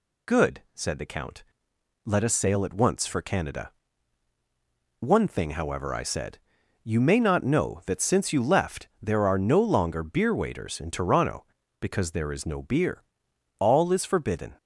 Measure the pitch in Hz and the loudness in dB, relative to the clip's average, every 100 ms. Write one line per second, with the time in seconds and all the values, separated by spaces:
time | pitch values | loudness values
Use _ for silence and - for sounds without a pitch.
0 | _ _ - 240 156 - _ - - 76 | _ _ 0 4 4 0 _ -8 -6 -4
1 | 78 78 64 - - _ _ _ _ _ | -6 -8 -10 -14 -20 _ _ _ _ _
2 | - 104 117 - 98 101 95 95 117 69 | 0 0 2 0 2 0 -2 2 0 2
3 | - 92 - 98 76 65 - _ _ _ | -6 -6 -4 -4 -4 -6 -12 _ _ _
4 | _ _ _ _ _ _ _ _ _ _ | _ _ _ _ _ _ _ _ _ _
5 | 120 208 202 - 78 76 76 69 69 60 | 2 4 4 0 -2 -4 -4 -4 -4 -6
6 | - - 53 - _ _ _ _ 113 110 | -6 -6 -8 -14 _ _ _ _ -2 2
7 | 131 226 226 180 123 147 62 82 - 92 | 4 4 4 2 2 0 0 -6 -6 -4
8 | - 190 - 147 117 180 - - - _ | 0 0 2 -2 2 2 0 -10 -20 _
9 | 107 107 101 98 98 165 226 127 85 82 | -2 2 2 2 4 4 4 2 2 -2
10 | 80 165 226 160 67 62 52 - 82 - | -4 -2 0 -2 -4 -8 -12 -10 -8 -4
11 | 90 147 120 - _ _ _ _ - - | 2 2 2 -4 _ _ _ _ -6 -4
12 | 85 85 76 71 82 71 69 143 180 - | -4 -4 -6 -6 -6 -8 -2 -2 0 -4
13 | _ _ _ _ _ _ 101 139 175 185 | _ _ _ _ _ _ 4 4 4 0
14 | - 185 127 85 58 - | 0 -2 0 -4 -6 -14